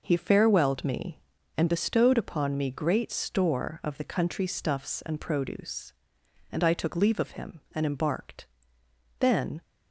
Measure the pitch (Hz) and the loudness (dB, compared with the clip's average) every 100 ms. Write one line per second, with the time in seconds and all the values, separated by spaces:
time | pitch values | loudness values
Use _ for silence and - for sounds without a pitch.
0 | - 170 - 202 220 196 139 135 139 135 | 0 -2 4 6 6 6 4 2 -2 -2
1 | - - _ _ _ - 165 170 - 226 | -6 -10 _ _ _ 0 2 2 0 4
2 | 240 240 - 156 143 139 139 131 147 208 | 4 4 0 -2 -2 0 -2 -2 0 0
3 | 233 - - - 180 127 131 156 - 143 | -2 -6 -4 0 2 0 -4 -6 -8 -6
4 | 160 - 170 - 185 - - 139 - - | -6 -2 -2 -2 -4 -2 -2 -2 -4 -8
5 | - 151 - 147 135 50 - - - _ | -6 -6 -2 -2 -2 -6 -10 -12 -12 _
6 | _ _ _ _ - 156 165 175 160 170 | _ _ _ _ -8 0 0 0 -2 0
7 | 208 220 143 - 123 - _ 156 151 143 | 2 2 -4 -6 -12 -14 _ -4 -2 0
8 | 156 - - - - _ _ _ _ _ | -2 -4 -10 -20 -20 _ _ _ _ _
9 | _ _ 254 180 127 151 _ _ _ | _ _ 2 2 0 -8 _ _ _